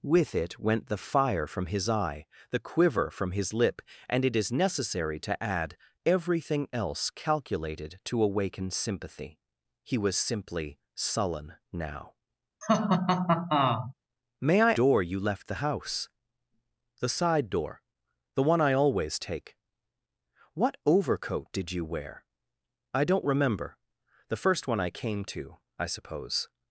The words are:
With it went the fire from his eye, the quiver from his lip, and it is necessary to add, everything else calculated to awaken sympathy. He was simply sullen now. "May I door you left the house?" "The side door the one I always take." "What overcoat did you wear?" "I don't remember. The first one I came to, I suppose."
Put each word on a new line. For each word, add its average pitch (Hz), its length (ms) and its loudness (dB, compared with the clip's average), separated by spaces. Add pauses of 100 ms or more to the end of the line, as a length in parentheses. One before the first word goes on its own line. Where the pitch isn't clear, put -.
With 170 300 2
it 85 260 -2
went 110 280 2
the 104 100 -2
fire 120 480 2
from 90 220 -4
his 92 200 -2
eye, 87 380 -2 (240)
the 123 100 -2
quiver 113 520 2
from 92 220 -2
his 98 200 -2
lip, 110 280 2 (280)
and 131 160 0
it 120 100 0
is 107 160 0
necessary 92 680 -2
to - 220 -4
add, 87 360 -2 (280)
everything 165 680 2
else 95 380 -4
calculated 80 960 -4
to 117 180 2
awaken 98 480 0
sympathy. 82 680 -6 (440)
He 123 160 -2
was 98 180 2
simply 87 600 -4 (160)
sullen 80 580 -4 (180)
now. 76 440 -8 (2250)
"May 170 200 4
I 226 120 4
door 123 280 4
you 92 200 -2
left 101 260 -2
the 98 160 -6
house?" - 460 -4 (880)
"The 120 100 -2
side 160 400 2
door 82 320 -2 (540)
the 139 160 4
one 165 100 4
I 139 120 4
always 123 460 2
take." - 380 -8 (960)
"What 226 320 -2
overcoat 127 680 2
did 87 180 -4
you 87 140 -2
wear?" 78 400 -8 (680)
"I 135 100 2
don't 175 220 2
remember. 135 540 0 (480)
The - 160 -4
first 185 240 2
one 113 140 0
I 90 100 0
came 104 320 -4 (120)
to, 71 240 -8 (200)
I 85 80 -2
suppose." - 600 -6 (220)